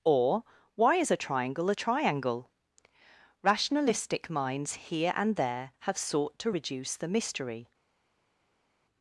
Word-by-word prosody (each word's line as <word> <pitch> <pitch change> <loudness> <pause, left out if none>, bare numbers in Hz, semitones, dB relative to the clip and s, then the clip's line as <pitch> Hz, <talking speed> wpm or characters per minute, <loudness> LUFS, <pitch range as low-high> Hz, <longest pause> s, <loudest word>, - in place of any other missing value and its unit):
or 155 - +4 0.3
Why 240 +8 +6
is 335 - +2
a 180 - +5
triangle 135 +6 -1
a 205 - +3
triangle? 140 - 0 0.9
Rationalistic 225 - +2
minds 140 -1 -3
here 170 +1 +1
and 215 +1 +1
there 130 -3 -2
have 195 0 -2
sought 145 -2 -1
to 230 - 0
reduce 135 - -3
the 165 - -6
mystery. 130 - -3
160 Hz, 120 wpm, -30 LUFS, 130-210 Hz, 0.9 s, Why